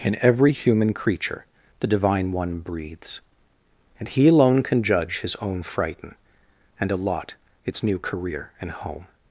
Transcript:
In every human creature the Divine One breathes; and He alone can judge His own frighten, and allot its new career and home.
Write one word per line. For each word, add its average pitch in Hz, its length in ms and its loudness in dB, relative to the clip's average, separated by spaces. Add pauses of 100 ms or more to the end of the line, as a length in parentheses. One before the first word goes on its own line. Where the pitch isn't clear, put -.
In 101 160 0
every 127 320 6
human 110 420 2
creature - 520 -4 (340)
the 104 140 0
Divine 98 380 2
One 90 260 -4
breathes; 82 640 -12 (800)
and 113 100 -8
He 135 180 4
alone 135 360 6
can 123 180 0
judge 90 380 0
His - 160 -6
own 95 260 -6
frighten, - 540 -6 (640)
and 98 120 -2
allot 92 440 -4 (300)
its - 180 -4
new 101 160 0
career 87 600 -8
and 85 120 -10
home. 80 340 -12 (240)